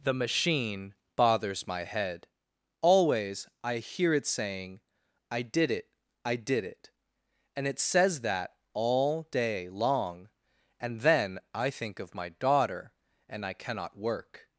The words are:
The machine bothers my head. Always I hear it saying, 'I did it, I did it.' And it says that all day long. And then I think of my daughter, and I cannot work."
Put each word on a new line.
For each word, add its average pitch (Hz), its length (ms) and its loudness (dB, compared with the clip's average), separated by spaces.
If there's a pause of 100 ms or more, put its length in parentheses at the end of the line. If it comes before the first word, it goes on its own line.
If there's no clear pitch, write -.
The 135 120 2
machine 117 800 -2 (200)
bothers 110 520 2
my 90 160 -4
head. 90 440 -6 (540)
Always 147 680 4 (160)
I 120 140 -2
hear 165 380 0
it 143 100 2
saying, 95 540 -4 (500)
'I 120 140 -4
did 147 260 0
it, 101 200 -2 (360)
I 120 120 2
did 113 280 0
it.' - 240 -14 (680)
And 139 120 -2
it 135 120 -4
says 180 420 2
that 98 340 -2 (180)
all 131 560 0
day 110 400 -2
long. 101 600 -2 (500)
And 117 220 -6
then 113 380 4 (140)
I 120 160 -2
think 113 300 -8
of 95 160 -10
my 87 140 -6
daughter, 120 640 0 (340)
and 107 160 -8
I 95 80 -4
cannot 101 460 -8
work." 104 500 -6 (100)